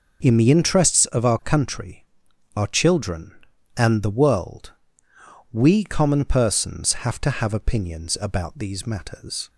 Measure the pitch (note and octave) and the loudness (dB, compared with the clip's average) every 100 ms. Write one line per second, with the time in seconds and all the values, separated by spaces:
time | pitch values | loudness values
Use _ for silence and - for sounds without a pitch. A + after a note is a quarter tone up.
0 | _ _ C3+ A2+ A2+ E3 D#3 F#3+ D#3+ - | _ _ 2 4 6 4 4 2 2 0
1 | - B2 A#2+ A#2 - D#3 B2 - F#2+ F#2 | 0 0 0 0 0 -2 -2 -8 -14 -18
2 | _ _ _ _ _ - G2+ - D#3 F3+ | _ _ _ _ _ -6 -4 0 2 2
3 | A2 E2 - - - _ _ - A#2 A2 | -2 -8 -12 -20 -20 _ _ 0 2 2
4 | G2+ G#2+ D3 G#2 - - - _ _ _ | 0 2 2 2 -4 -16 -20 _ _ _
5 | _ _ - - _ A2 C#3 G#3+ F#3+ - | _ _ -20 -20 _ 2 4 4 0 0
6 | D3 C#3+ C#3 C3 A2+ - F#2 E2+ E2 - | 2 2 2 2 2 0 -6 -6 -4 -4
7 | - - D3 - A2 G#2 - A2+ F2 D#2+ | -4 -4 -4 -2 -4 -2 0 -2 -4 -8
8 | E2 - G2+ F#2 F2 - G#2 G2 A2+ G#2+ | -8 -6 -4 -4 -6 -8 -8 -8 -8 -8
9 | - - A2+ - - | -10 -16 -14 -12 -12